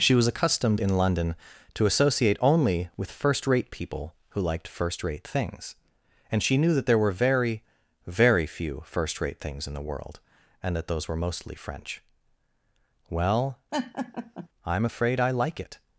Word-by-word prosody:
She 130 - +7
was 120 -1 +6
accustomed 120 -5 +2
in 100 -2 +1
London 85 -3 +1 0.4
to 110 - +2
associate 120 -2 +4
only 125 - +4
with 95 - -6
first 140 -1 0
rate 125 -3 +2
people 75 +3 -9 0.2
who 100 - -4
liked 80 -2 -3
first 85 0 -4
rate 80 -4 -5
things, - - -4 0.6
and 110 -2 +1
she 135 - +3
knew 165 +4 +4
that 135 -2 +1
there 120 -3 +6
were 105 -2 +3
very, 120 +1 +2 0.4
very 100 -2 +5
few 75 -4 -7
first - - -3
rate - - -4
things 70 0 -7
in 70 - -8
the 75 +1 -8
world, 75 - -9 0.4
and 90 -2 -2
that 80 0 -4
those 80 -2 -4
were 80 +2 -2
mostly 90 - -7
French. - - -10 1.1
"Well, 110 +10 0 1.1
I'm 95 +7 0
afraid 120 +2 0
I 125 +1 +3
like 130 +6 -1
it - - -11
105 Hz, 165 wpm, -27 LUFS, 85-125 Hz, 1.1 s, She